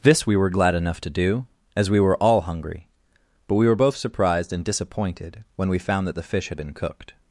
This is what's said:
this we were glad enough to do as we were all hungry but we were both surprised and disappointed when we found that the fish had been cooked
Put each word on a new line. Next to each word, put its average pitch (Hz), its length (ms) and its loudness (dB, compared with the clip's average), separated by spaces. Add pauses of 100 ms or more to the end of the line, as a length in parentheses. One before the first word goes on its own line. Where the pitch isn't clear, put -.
this 156 220 6
we 104 100 2
were 95 140 2
glad 90 240 2
enough 85 280 -2
to 82 100 -10
do 95 340 -2 (300)
as 101 160 0
we 104 80 4
were 95 180 4
all 110 240 4
hungry 82 460 -10 (600)
but 98 80 0
we 113 120 4
were 113 80 4
both 135 200 2
surprised 90 560 -2
and 87 140 -6
disappointed 95 760 -8 (140)
when 95 120 -2
we 92 80 0
found 95 300 -2
that 85 80 -6
the 85 80 -8
fish - 260 -4
had 76 100 -10
been 73 160 -10
cooked - 400 -10 (180)